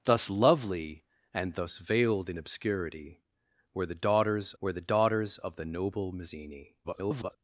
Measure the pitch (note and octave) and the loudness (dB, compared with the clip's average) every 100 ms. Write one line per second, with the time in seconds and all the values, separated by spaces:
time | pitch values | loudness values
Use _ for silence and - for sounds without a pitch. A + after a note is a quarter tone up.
0 | - A#2 - G2 B2 D#3+ A2 F2+ D#2 D#2 | 6 4 4 6 6 6 2 -4 -6 -12
1 | _ _ _ - F#2 E2+ F2 - F2+ A2 | _ _ _ -4 -4 -4 -6 -6 0 2
2 | A#2 G2+ F#2 E2+ D#2+ - A2 G2 E2 D#2 | 4 2 -2 -8 -8 -4 -2 -2 -4 -8
3 | D2+ - _ _ _ _ _ F#2+ F2 E2+ | -16 -18 _ _ _ _ _ -6 -4 -2
4 | G#2 G#2+ G#2+ G#2+ G2 - G2 F2 E2+ G#2+ | 4 4 4 0 -4 -4 -4 -4 0 4
5 | A2 A2 G#2+ - F#2+ E2+ E2 E2+ G2 G#2 | 4 2 -2 -6 -8 -6 -6 -2 -2 -2
6 | F#2+ F#2 E2+ D#2 D2+ C#2+ C#2+ _ - - | -6 -6 -10 -10 -12 -14 -18 _ -10 -4
7 | G2 C3+ C#5 _ | -4 -4 -6 _